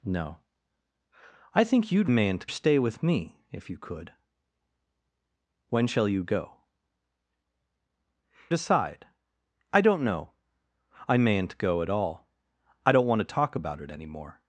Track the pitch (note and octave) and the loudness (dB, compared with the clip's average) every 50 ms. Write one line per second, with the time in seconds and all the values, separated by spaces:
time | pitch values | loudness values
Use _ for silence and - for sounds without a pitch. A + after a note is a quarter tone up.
0 | - G2+ F#2 F2 D#2+ D2+ D#2+ - _ _ _ _ _ _ _ _ _ _ _ _ | -4 -4 -4 -4 -4 -6 -10 -16 _ _ _ _ _ _ _ _ _ _ _ _
1 | _ _ _ - - - - - - - _ G3+ A#3 A#3 C4+ B3 G#3+ - F3 G3+ | _ _ _ -20 -20 -20 -20 -20 -20 0 _ 2 4 4 2 0 2 2 0 0
2 | G#3 D3 B2 A#2 G#2 G2 F#2 F2 - - - - - D#3 D3 C#3 B2 A2+ G#2+ - | 2 2 2 2 2 2 0 -2 -6 -10 -12 -2 0 2 2 4 2 0 -2 -2
3 | - E3 E3+ A2 E2 E2 - _ _ _ - - - - F2+ - - - E2+ D#2+ | -2 0 0 -2 -4 -8 -14 _ _ _ -16 -16 -12 -14 -14 -14 -12 -12 -12 -12
4 | E2+ - _ _ _ _ _ _ _ _ _ _ _ _ _ _ _ _ _ _ | -12 -16 _ _ _ _ _ _ _ _ _ _ _ _ _ _ _ _ _ _
5 | _ _ _ _ _ _ _ _ _ _ _ _ _ _ A#2+ A#2 A#2+ A#2+ - B2 | _ _ _ _ _ _ _ _ _ _ _ _ _ _ 0 0 0 0 0 0
6 | A2 G#2 G2+ F#2+ F2+ - G#2+ F#2 D2+ - - _ _ _ _ _ _ _ _ _ | 0 2 0 -2 -2 -2 -4 -4 -4 -8 -18 _ _ _ _ _ _ _ _ _
7 | _ _ _ _ _ _ _ _ _ _ _ _ _ _ _ _ _ _ _ _ | _ _ _ _ _ _ _ _ _ _ _ _ _ _ _ _ _ _ _ _
8 | _ _ _ _ _ _ _ _ - _ E3+ E3 - - A#2+ A2 F#2 D2 - _ | _ _ _ _ _ _ _ _ -4 _ -4 -4 2 2 2 2 2 -2 -8 _
9 | - _ _ _ _ _ _ _ _ _ _ _ _ _ - G3+ G3 G#3+ G3+ D#3+ | -20 _ _ _ _ _ _ _ _ _ _ _ _ _ 2 4 4 4 2 2
10 | C3+ A2+ F#2 D#2 D2+ - _ _ _ _ _ _ _ _ _ _ _ _ _ - | 0 -2 -2 -2 -6 -12 _ _ _ _ _ _ _ _ _ _ _ _ _ -14
11 | - - B2 B2 A#2+ A2+ G#2 G2 F#2 F2 - _ - F#2 F2 E2+ E2+ E2 G2 G#2 | -2 2 2 4 4 4 2 0 -2 -4 -6 _ -2 0 0 0 -2 -2 -2 -2
12 | G2+ E2 E2 - _ _ _ _ _ _ _ _ _ _ _ _ _ C3 C3 C3 | -2 -4 -6 -10 _ _ _ _ _ _ _ _ _ _ _ _ _ 4 4 4
13 | B2 A#2+ A2+ G#2+ G2 - - C#3+ D3 C#3+ - - D#2 D#2 D2 D2 D2 C#2+ D2+ D2 | 4 2 0 0 0 -2 -2 -2 -2 -2 -4 -8 -6 -6 -10 -10 -12 -14 -14 -14
14 | D#2 D#2 D2+ D2+ D2+ D#2 - _ _ | -14 -14 -14 -14 -14 -16 -18 _ _